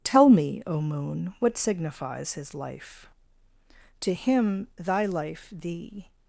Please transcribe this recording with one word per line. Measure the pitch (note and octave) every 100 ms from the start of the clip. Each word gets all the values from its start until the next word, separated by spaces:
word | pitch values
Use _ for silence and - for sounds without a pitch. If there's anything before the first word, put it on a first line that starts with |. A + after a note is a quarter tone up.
Tell | - C4+ C#4+
me, | G3 C#3+ -
O | - D#3
moon, | D3+ D3 C#3+ D#3 F3 -
what | A#3+ A#3+
signifies | - F3+ D#3+ - C3 B2+ -
his | - C#3
life | D3 C3+ C3 - - - _ _ _ _ _ _ - - _
To | -
him, | F3+ B3+ C4 G#3+ G3 - -
thy | F3 F#3+ G#3
life | F3 D3+ - -
thee? | F3+ E3+ E3+ - G3+ - _